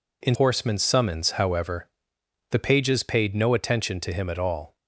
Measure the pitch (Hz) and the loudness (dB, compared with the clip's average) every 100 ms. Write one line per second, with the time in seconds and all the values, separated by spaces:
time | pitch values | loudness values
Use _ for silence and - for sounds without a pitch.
0 | _ _ - 123 135 120 117 101 - 131 | _ _ -2 4 2 2 -2 -2 2 2
1 | 113 82 82 - 98 87 87 87 - _ | 2 -2 -4 0 0 0 -2 -6 -10 _
2 | _ _ _ _ _ 120 - 143 131 131 | _ _ _ _ _ -4 4 2 4 -2
3 | - 117 104 104 113 120 - 117 - 90 | 0 0 0 0 2 0 0 -2 -2 -6
4 | - 90 90 85 90 80 76 _ | -4 -4 -4 -2 -4 -4 -10 _